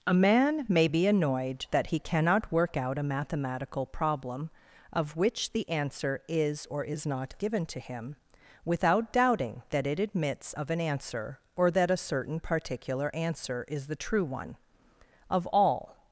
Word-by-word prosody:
A - - +4
man 255 +11 +6
may 165 -5 +6
be 165 +4 +3
annoyed 130 -9 +2
that - - +2
he 160 - -1
cannot 170 +7 +2
work 165 -1 +2
out 130 +2 -2
a 145 - -1
mathematical 135 -2 -3
problem, 150 -2 -3 0.4
of 160 -1 -2
which 220 +6 +1
the 220 -3 -2
answer 145 -3 -2
is 150 -2 -1
or 145 -1 -4
is 150 +1 -6
not 130 -2 -4
given 210 -4 -1
to 130 - -9
him, 125 +3 -10 0.5
without 170 +6 +3
doubting 230 - +3
that 140 -2 0
it 145 +6 -1
admits 185 -10 -2
of 150 +1 -7
an 165 +1 0
answer, 145 -3 -4 0.2
or 180 -1 +5
that 185 -1 +4
a 185 - +4
certain 145 +1 -3
particular 145 -3 -3
answer 160 -7 -4
is 145 -1 -6
the 155 - -4
true 195 +8 0
one. 135 -5 -7 0.8
Of 185 -1 +1
all 200 -4 +3
155 Hz, 165 wpm, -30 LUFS, 135-180 Hz, 0.8 s, man